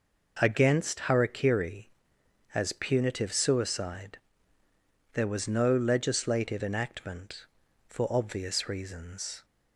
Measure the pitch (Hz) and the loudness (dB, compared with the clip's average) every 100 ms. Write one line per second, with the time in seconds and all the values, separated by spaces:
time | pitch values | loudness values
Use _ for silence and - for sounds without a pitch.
0 | _ _ _ - 117 110 131 151 - - | _ _ _ 2 2 6 6 4 0 -6
1 | - 127 120 - 135 113 87 104 - _ | 2 4 4 2 2 2 0 -8 -18 _
2 | _ _ _ _ _ 110 98 - - 131 | _ _ _ _ _ -4 -4 -4 0 2
3 | 123 - 101 - - 131 107 - 92 90 | 2 0 -4 0 2 2 0 -4 -6 -8
4 | 98 - _ _ _ _ _ _ _ _ | -12 -18 _ _ _ _ _ _ _ _
5 | _ - 107 101 110 110 120 127 120 123 | _ -2 -2 -2 -2 2 4 4 4 2
6 | 135 123 - 117 110 104 101 104 117 - | 2 -2 0 -2 -2 -4 -2 -2 -4 -8
7 | 98 87 95 - - _ _ _ _ - | -10 -12 -12 -18 -18 _ _ _ _ -4
8 | 117 123 107 98 92 - - 98 95 87 | 0 0 -2 -6 -4 -4 -4 -6 -6 -10
9 | 85 95 - - _ _ _ | -12 -10 -10 -12 _ _ _